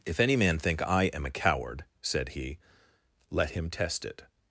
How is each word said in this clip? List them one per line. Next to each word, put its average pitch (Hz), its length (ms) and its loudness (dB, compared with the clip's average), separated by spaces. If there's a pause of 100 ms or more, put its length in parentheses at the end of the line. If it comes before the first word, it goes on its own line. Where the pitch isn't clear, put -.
"If 85 140 -2
any 127 160 4
man 95 240 4
think 80 220 0
I 92 240 4
am 73 200 -2
a 69 60 -4
coward," 62 540 0 (160)
said 67 280 -2
he, 69 280 -8 (720)
"let 82 220 0
him 82 180 -4
test - 360 -4
it." - 180 -12 (260)